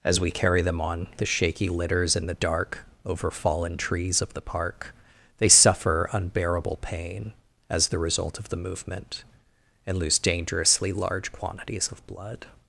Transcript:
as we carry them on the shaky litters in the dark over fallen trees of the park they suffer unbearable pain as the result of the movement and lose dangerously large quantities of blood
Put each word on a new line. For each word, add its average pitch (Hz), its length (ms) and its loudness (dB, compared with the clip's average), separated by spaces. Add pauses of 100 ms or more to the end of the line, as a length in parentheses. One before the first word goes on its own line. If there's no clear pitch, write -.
as 90 160 4
we 87 120 0
carry 90 320 4
them 85 180 0
on 85 260 -4 (100)
the 107 100 -2
shaky 90 400 0
litters 87 480 0
in 90 120 -2
the 90 80 -4
dark 85 520 -2 (200)
over 92 240 -2
fallen 85 460 0
trees 92 460 0
of - 120 -4
the - 80 -8
park - 540 -6 (440)
they 110 100 4
suffer 87 640 6
unbearable 87 680 -2
pain 95 520 -8 (360)
as - 200 2
the 85 100 -2
result 82 400 -2
of 104 80 -10
the - 80 -6
movement 92 680 -8 (600)
and 95 120 -2
lose 80 200 2
dangerously 87 760 0
large 92 400 -4
quantities 92 580 -6
of - 160 -16
blood 98 380 -12 (240)